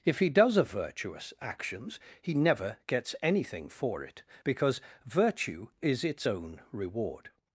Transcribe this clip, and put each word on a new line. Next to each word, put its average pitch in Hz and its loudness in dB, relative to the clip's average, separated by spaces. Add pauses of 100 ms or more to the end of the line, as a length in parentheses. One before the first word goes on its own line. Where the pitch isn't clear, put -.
If 156 2
he 185 4
does 208 6
a 180 6
virtuous 85 -6
actions, - -8 (220)
he 170 -4
never 143 4 (100)
gets - -2
anything 139 0
for 98 -4
it, - -16 (200)
because 135 2 (240)
"Virtue 151 0 (120)
is 135 0
its 147 -2
own 85 -2 (100)
reward." 98 -6 (240)